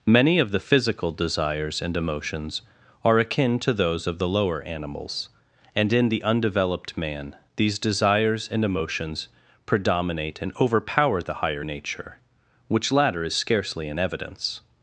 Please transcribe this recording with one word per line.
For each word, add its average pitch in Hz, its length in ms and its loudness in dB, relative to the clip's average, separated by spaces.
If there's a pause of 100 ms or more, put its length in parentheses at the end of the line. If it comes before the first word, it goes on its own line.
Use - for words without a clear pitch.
Many 131 320 6
of 120 100 2
the 98 100 0
physical 110 520 2
desires 78 680 -2
and 85 160 -4
emotions 78 680 -4 (420)
are 113 140 6
akin 120 400 0
to 127 140 0
those 85 340 0
of 87 100 -4
the 90 100 0
lower 92 360 0
animals, 76 680 -8 (460)
and 107 180 2
in 120 160 4
the 110 140 0
undeveloped 101 720 0
man 73 380 -6 (200)
these 107 220 0
desires 110 720 2
and 113 160 0
emotions 80 600 -4 (400)
predominate 87 760 0
and - 180 -6
overpower 117 640 2
the 78 140 -6
higher 76 280 -2
nature, - 580 -8 (500)
which 110 240 0
latter 117 320 2
is 80 100 -4
scarcely 95 540 -2
in 76 100 -4
evidence. - 640 -6 (220)